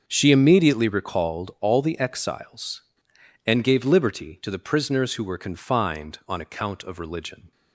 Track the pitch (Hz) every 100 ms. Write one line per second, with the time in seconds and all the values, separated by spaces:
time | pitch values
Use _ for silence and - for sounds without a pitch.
0 | _ - 143 135 139 185 165 117 113 98
1 | - 95 82 82 92 _ 104 123 156 -
2 | 131 - - 67 - - - - _ _
3 | _ _ - _ - 120 120 131 127 180
4 | 123 - 76 80 - 95 - 151 139 135
5 | 127 - 98 87 101 85 - 123 98 76
6 | 76 - - 90 80 - 104 98 - 87
7 | 82 85 - - 85 _ _